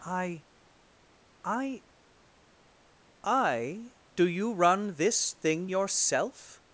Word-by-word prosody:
I 180 Hz, -3 st, -5 dB, 1.0 s
I 255 Hz, +4 st, -4 dB, 1.4 s
I 225 Hz, -, 0 dB, 0.2 s
"Do 175 Hz, -1 st, +5 dB
you 200 Hz, +7 st, -2 dB
run 190 Hz, +1 st, +3 dB
this 165 Hz, +9 st, +2 dB
thing 165 Hz, +3 st, -2 dB
yourself?" 195 Hz, +1 st, 0 dB
185 Hz, 80 wpm, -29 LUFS, 175-220 Hz, 1.4 s, Do